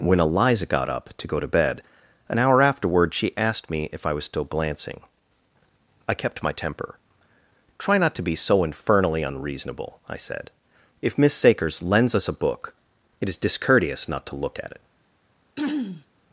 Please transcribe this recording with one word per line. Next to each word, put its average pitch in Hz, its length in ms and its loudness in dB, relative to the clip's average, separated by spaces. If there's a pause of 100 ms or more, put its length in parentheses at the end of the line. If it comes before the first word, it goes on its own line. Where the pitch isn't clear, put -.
When 87 180 4
Eliza 98 460 2
got 64 240 -2
up 65 280 -8
to - 100 -12
go 76 120 -4
to 71 80 -6
bed, 73 360 0 (440)
an 113 120 -2
hour 131 200 4
afterward, 90 540 2
she - 240 -2
asked 110 320 -2
me 78 220 -4
if - 120 -12
I 78 100 -2
was 76 120 -4
still - 180 -4
glancing. 76 560 -4 (1080)
I 107 80 -2
kept - 260 -6
my 73 120 0
temper. - 480 -8 (760)
"Try 196 200 2
not 170 160 2
to 98 80 -6
be 82 140 0
so 98 260 2
infernally 82 600 2
unreasonable," 67 760 -8 (100)
I - 60 -10
said. - 380 -10 (500)
"If - 160 -2
Miss 143 160 6
Sakers 92 480 2
lends 107 320 4
us 98 140 2
a 85 40 -4
book, - 420 -4 (440)
it - 100 -4
is 95 80 -4
discourteous 95 680 0
not 71 200 -6
to 71 100 -10
look 69 240 -6
at - 100 -12
it." - 100 -20 (1500)